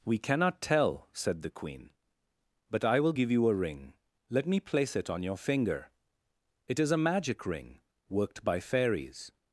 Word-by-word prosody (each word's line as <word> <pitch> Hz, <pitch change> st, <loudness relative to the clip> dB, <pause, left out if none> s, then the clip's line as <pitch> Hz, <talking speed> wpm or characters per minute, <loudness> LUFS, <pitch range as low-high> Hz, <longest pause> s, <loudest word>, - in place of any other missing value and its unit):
"We 115 Hz, 0 st, +2 dB
cannot 165 Hz, +10 st, +1 dB
tell," 155 Hz, -2 st, +2 dB
said 80 Hz, -, -2 dB
the -, -, -6 dB
queen, 65 Hz, -4 st, -12 dB, 0.8 s
"but -, -, -2 dB
I -, -, +5 dB
will 160 Hz, +3 st, +4 dB
give 125 Hz, -5 st, +1 dB
you 120 Hz, -1 st, +5 dB
a 110 Hz, -, +5 dB
ring 75 Hz, -7 st, -5 dB, 0.4 s
let 135 Hz, +6 st, +1 dB
me 195 Hz, +1 st, +2 dB
place 140 Hz, -7 st, 0 dB
it -, -, -3 dB
on 90 Hz, 0 st, -4 dB
your 95 Hz, 0 st, -4 dB
finger 135 Hz, -7 st, -1 dB, 0.8 s
it 125 Hz, -, -3 dB
is 155 Hz, 0 st, +3 dB
a 165 Hz, -, +4 dB
magic 165 Hz, -, 0 dB
ring 70 Hz, -8 st, -7 dB, 0.3 s
worked 100 Hz, 0 st, -2 dB
by 90 Hz, -, +1 dB
fairies. 120 Hz, -, -1 dB
120 Hz, 175 wpm, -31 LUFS, 90-150 Hz, 0.8 s, I